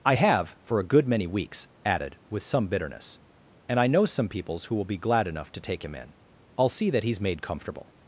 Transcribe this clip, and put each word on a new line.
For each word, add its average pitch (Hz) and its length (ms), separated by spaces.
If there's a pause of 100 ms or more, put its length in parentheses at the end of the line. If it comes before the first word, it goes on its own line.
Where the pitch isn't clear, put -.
I 135 120
have, 117 460
for 110 180
a 95 40
good 131 240
many 110 200
weeks," 90 400 (180)
added, 80 320 (120)
with 107 120
some 117 260
bitterness. 80 520 (500)
"And 123 100
I 123 80
know 165 180
some 123 240
peoples 85 360
who 117 100
will 104 100
be 98 120
glad 110 300
enough 78 240
to 87 100
take 90 220
him 76 120
in. 64 200 (440)
I'll 131 120
see 208 200
that 120 140
he's 110 160
made 92 220
comfortable. 73 520 (140)